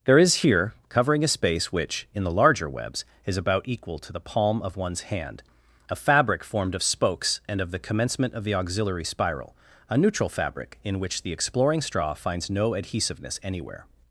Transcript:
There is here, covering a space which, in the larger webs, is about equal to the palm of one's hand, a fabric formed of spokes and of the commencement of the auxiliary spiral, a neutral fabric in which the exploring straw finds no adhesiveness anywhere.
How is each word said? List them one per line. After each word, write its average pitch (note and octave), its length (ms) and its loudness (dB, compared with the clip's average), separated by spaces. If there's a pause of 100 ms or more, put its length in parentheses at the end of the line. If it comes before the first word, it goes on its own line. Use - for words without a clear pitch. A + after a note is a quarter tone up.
There C3+ 120 10
is F3 240 6
here, G#2 320 4 (160)
covering D3 340 2
a D#3 40 2
space E2 440 0
which, - 440 -4
in G2+ 80 -2
the F2 100 0
larger A2 340 4
webs, B1 380 -8 (220)
is F#2 100 -2
about F#2+ 300 0
equal G2+ 320 -8
to - 120 -16
the E2+ 160 -12
palm G#2+ 360 0
of F#2 120 -6
one's F2+ 260 -4
hand, D2 420 -8 (480)
a F#2 40 -2
fabric C3+ 480 2
formed F#2+ 300 -2
of F#2 80 -4
spokes - 680 0
and G2+ 140 -4
of F2 80 -4
the F#2 80 -6
commencement A#2 560 -2
of A2 100 -8
the G#2 120 0
auxiliary F#2 500 -2
spiral, D#2+ 500 -4 (360)
a A#2 80 2
neutral F#3+ 280 2
fabric C#2+ 560 -6
in G2 160 -2
which F#2 220 -4
the F2+ 100 -6
exploring C#3 500 0
straw D#2 340 -2
finds F2 340 -4
no G#2 240 0
adhesiveness - 680 -6
anywhere. C#2+ 420 -8 (240)